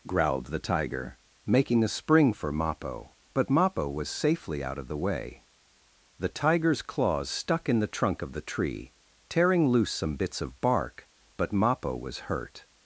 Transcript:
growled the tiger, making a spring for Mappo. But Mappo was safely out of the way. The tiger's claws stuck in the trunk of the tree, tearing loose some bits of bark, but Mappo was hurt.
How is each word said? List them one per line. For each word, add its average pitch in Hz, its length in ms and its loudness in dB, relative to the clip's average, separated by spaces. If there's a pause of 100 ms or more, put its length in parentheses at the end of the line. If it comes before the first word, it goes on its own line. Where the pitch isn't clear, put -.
growled 73 400 0
the 76 120 -4
tiger, 65 580 -2 (280)
making 117 380 4
a 110 40 2
spring 151 460 4
for - 180 -4
Mappo. 73 600 -4 (220)
But - 160 0
Mappo 143 400 2
was 73 200 -4
safely 82 540 -2
out 65 140 -6
of 67 100 -10
the 73 100 -4
way. 73 460 -4 (760)
The 90 100 -2
tiger's 160 520 2
claws 80 480 0
stuck - 400 -2
in 120 100 4
the 104 80 0
trunk 98 340 -2
of 67 120 -8
the 73 80 -6
tree, 64 520 -4 (360)
tearing 170 400 4
loose 120 220 4
some 78 260 -2
bits - 240 -4
of 69 180 -8
bark, 107 480 0 (300)
but 87 140 0
Mappo 104 460 2
was 64 220 -8
hurt. - 460 -6 (200)